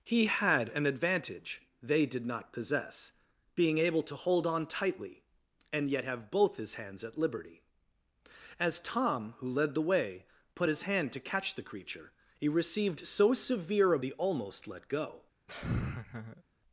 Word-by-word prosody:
He 235 -1 +4
had 200 - +3
an 145 +5 -2
advantage 170 +6 -1 0.2
they 150 +5 +3
did 125 -3 -5
not 115 -5 -6
possess, - - -2 0.4
being 165 -3 +3
able 160 -1 +3
to 145 -2 -9
hold 175 +2 +1
on 165 -2 -1
tightly, - - -3 0.5
and 145 -2 -1
yet 140 -2 0
have 125 -4 -7
both 200 +1 +3
his 110 - -2
hands 100 -2 -9
at 115 0 -10
liberty. 155 - -4 1.0
As 170 -1 +5
Tom, 170 - -1
who 125 - -8
led 145 +3 0
the 155 - 0
way, 100 - 0 0.3
put 175 -2 +1
his 155 +1 +2
hand 185 -9 0
to 135 - -1
catch 195 +6 -1
the - - -8
creature, 100 -4 -11 0.3
he 150 - 0
received 170 +3 +2
so 205 +5 +6
severe 205 -6 +4
a - - +2
he 130 - -4
almost 170 - -4
let - - -14
go. - - -5
155 Hz, 160 wpm, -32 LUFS, 125-185 Hz, 1.0 s, so